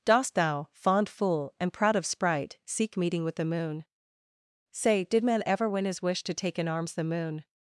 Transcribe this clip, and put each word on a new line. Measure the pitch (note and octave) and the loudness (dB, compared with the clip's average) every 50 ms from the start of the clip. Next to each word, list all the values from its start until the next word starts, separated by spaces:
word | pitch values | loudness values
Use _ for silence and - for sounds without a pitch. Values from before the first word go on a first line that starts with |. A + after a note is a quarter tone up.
| _ | _
Dost | - A3 B3 C4 - _ | 4 4 4 4 0 _
thou, | F#3+ E3+ D#3 D3 C#3+ D#3 _ | 0 0 2 0 -4 -6 _
fond | _ _ - F#3+ F#3+ G3+ G#3 | _ _ 2 4 4 4 2
fool | - - - G#3 F#3+ E3+ D3+ C#3+ C3+ _ _ | 0 -2 -2 0 0 0 0 -2 -6 _ _
and | F3+ F3+ | -4 -4
proud | - - G#3+ G#3+ A3 | -2 0 0 2 2
of | G3 D#3+ | 0 -2
sprite, | - - _ F#3+ F3 E3 C#3+ C#3 - - _ _ | -4 -4 _ 0 0 0 0 -4 -8 -12 _ _
seek | - - - A3 G#3+ - | -8 -2 -2 -2 -2 0
meeting | F#3+ F3 F3 F3 E3+ E3 | -2 -2 0 0 -2 -2
with | E3 E3 | -4 -4
the | - E3 | -2 -2
Moon? | D#3+ E3 E3+ E3 D#3+ D3+ D#3 D#3 _ _ _ _ _ _ _ _ _ _ _ _ _ _ _ _ _ | -2 -2 -2 -4 -4 -6 -8 -10 _ _ _ _ _ _ _ _ _ _ _ _ _ _ _ _ _
Say, | - - - E4+ D#4+ G3 F3+ | -12 0 2 2 4 2 2
did | _ A3+ A3+ A3+ | _ 2 2 4
man | B3 A#3 A3 - | 4 2 2 2
ever | - G3 - A3+ G#3+ | 0 0 0 0 -2
win | G3 G3 F#3+ | 0 0 -2
his | G3 F3+ - | -2 -4 -2
wish | - F3 F3+ - - | -2 -2 -2 -2 -4
to | - E3+ | -6 -6
take | - - F3+ - | -4 -4 -4 -2
in | - E3 | -2 -2
arms | E3 D#3+ E3 E3+ E3 - | -2 -2 -2 -4 -4 -4
the | - D#3+ | -4 -2
Moon? | D#3+ E3 E3+ E3 D#3+ D#3 D#3 - _ _ _ _ | -2 -2 -2 -2 -4 -6 -8 -12 _ _ _ _